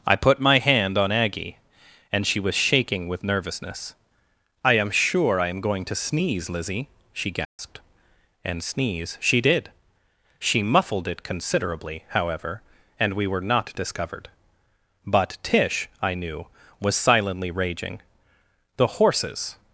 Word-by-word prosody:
I -, -, +6 dB
put 135 Hz, +1 st, +4 dB
my 135 Hz, 0 st, +7 dB
hand 110 Hz, -9 st, +4 dB
on 100 Hz, 0 st, +3 dB
Aggie, 110 Hz, -2 st, 0 dB, 0.5 s
and 100 Hz, 0 st, 0 dB
she 100 Hz, +2 st, +2 dB
was 100 Hz, -2 st, -2 dB
shaking 100 Hz, -10 st, +3 dB
with 90 Hz, +1 st, -6 dB
nervousness. 100 Hz, -4 st, -4 dB, 0.7 s
"I 130 Hz, -, +8 dB
am 105 Hz, -2 st, +3 dB
sure 165 Hz, -, +3 dB
I 90 Hz, -, +1 dB
am 90 Hz, +2 st, -6 dB
going 100 Hz, -3 st, -2 dB
to -, -, -6 dB
sneeze, 150 Hz, -, -2 dB
Lizzie," 95 Hz, -, -5 dB, 0.2 s
she -, -, -4 dB
gasped. -, -, -8 dB, 0.6 s
And 85 Hz, -2 st, -5 dB
sneeze 95 Hz, -9 st, -3 dB
she -, -, +4 dB
did. -, -, +3 dB, 0.7 s
She 115 Hz, -, +2 dB
muffled 105 Hz, -, +2 dB
it 90 Hz, -1 st, -6 dB
considerably, 85 Hz, -3 st, -4 dB
however, 85 Hz, -2 st, -3 dB, 0.4 s
and 105 Hz, -3 st, +1 dB
we 100 Hz, 0 st, -2 dB
were 95 Hz, -1 st, -3 dB
not 115 Hz, +3 st, 0 dB
discovered. -, -, -7 dB, 0.8 s
But, -, -, +1 dB
Tish, -, -, +2 dB
I 95 Hz, -, 0 dB
knew, 85 Hz, -3 st, -8 dB, 0.3 s
was 100 Hz, 0 st, +1 dB
silently 100 Hz, -7 st, +3 dB
raging. 90 Hz, -2 st, -5 dB, 0.8 s
The -, -, +5 dB
horses -, -, +1 dB
100 Hz, 140 wpm, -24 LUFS, 90-115 Hz, 0.8 s, I